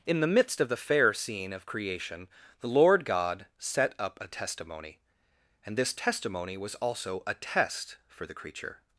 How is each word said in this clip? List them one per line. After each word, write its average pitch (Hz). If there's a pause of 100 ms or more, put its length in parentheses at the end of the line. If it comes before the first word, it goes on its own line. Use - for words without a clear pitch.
In 170
the 156
midst 226
of 135
the 120
fair 135
scene 98
of 95
creation, 92 (320)
the -
Lord 156
God 90 (140)
set -
up -
a 104
testimony, 82 (640)
and 107
this 123
testimony 92
was 101
also 98
a 104
test - (100)
for -
the 80
creature. - (180)